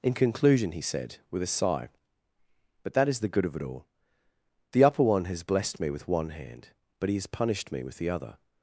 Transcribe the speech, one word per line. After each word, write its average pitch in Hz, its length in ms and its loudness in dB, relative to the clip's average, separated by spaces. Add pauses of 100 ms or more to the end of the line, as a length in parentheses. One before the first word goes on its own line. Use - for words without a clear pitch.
In 127 100 2
conclusion 123 580 4
he 85 100 -8
said, 64 360 -6 (120)
with 90 140 -2
a 90 40 -2
sigh: 73 420 -2 (920)
"But - 100 -8
that 135 140 4
is 131 120 -2
the 107 100 -2
good 92 160 2
of 76 100 -6
it 76 60 -6
all? 65 240 -10 (840)
The 127 120 6
Upper 143 200 6
One 101 220 4
has 87 180 -6
blessed - 380 -2
me 80 100 -2
with 73 180 -8
one 82 220 0
hand, 62 400 -14 (280)
but 95 100 -2
He 101 80 0
has 95 100 -6
punished - 440 -4
me 64 120 -6
with 65 160 -12
the 85 100 -4
other." 62 280 -6 (260)